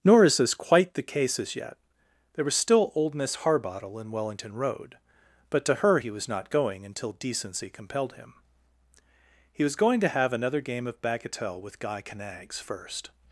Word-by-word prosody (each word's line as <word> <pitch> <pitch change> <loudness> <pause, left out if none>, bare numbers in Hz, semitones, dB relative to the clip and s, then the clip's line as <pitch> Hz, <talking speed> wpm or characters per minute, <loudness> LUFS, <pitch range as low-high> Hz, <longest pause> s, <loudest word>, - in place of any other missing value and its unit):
Nor 210 +1 +11
is 150 - +7
this 120 - +4
quite 180 +1 +4
the - - -3
case 135 -2 0
as - - -5
yet; - - -10 0.6
there 150 - -2
was 145 - +1
still 225 -4 +6
old 155 0 +1
Miss 135 -3 -2
Harbottle 100 - -1
in 110 0 -12
Wellington 110 -1 -6
Road. 135 +4 -5 0.5
But - - 0
to - - +4
her 200 -5 +5
he 120 -5 -4
was 105 -1 -6
not 95 0 -6
going 100 -10 0
until 100 +1 -8
decency 110 -7 -5
compelled 130 +6 -6
him; - - -20 1.2
he 150 - -1
was 145 0 0
going 230 +3 +4
to 185 - +5
have 130 -4 +1
another 125 +5 -1
game 125 -3 -6
of 120 0 -9
bagatelle 115 -6 -4
with 100 0 -15
Guy 105 -1 -6
Knaggs 100 -3 -10
first. - - -9
125 Hz, 185 wpm, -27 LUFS, 105-150 Hz, 1.2 s, Nor